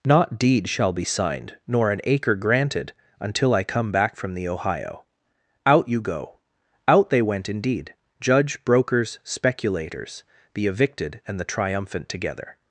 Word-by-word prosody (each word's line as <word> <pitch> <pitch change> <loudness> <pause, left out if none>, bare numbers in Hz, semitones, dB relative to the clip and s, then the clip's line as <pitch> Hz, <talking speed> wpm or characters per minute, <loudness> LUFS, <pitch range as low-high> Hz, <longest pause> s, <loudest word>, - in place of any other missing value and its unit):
Not 145 -4 +4
deed 125 -6 +3
shall 95 - +1
be 90 -1 -5
signed - - -2
nor 115 -3 +2
an 105 - -2
acre 130 -4 +2
granted 120 +8 0 0.3
until 105 +6 +1
I 95 - +3
come 115 +2 -2
back 95 0 +2
from 95 -2 -7
the 90 0 -6
Ohio. 90 0 -5 0.6
Out - - +7
you 120 -1 -1
go!" - - -7 0.5
Out 195 +3 +7
they 130 -3 +4
went 100 -3 -2
indeed, 105 +4 -4 0.3
judge, 140 +4 +2
brokers, 120 -2 +2
speculators 105 -10 -3 0.3
the 105 0 -1
evicted 120 +3 -1
and 100 -3 -6
the 90 - -5
triumphant 100 -1 -4
together. - - -7
110 Hz, 150 wpm, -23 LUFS, 100-130 Hz, 0.6 s, Out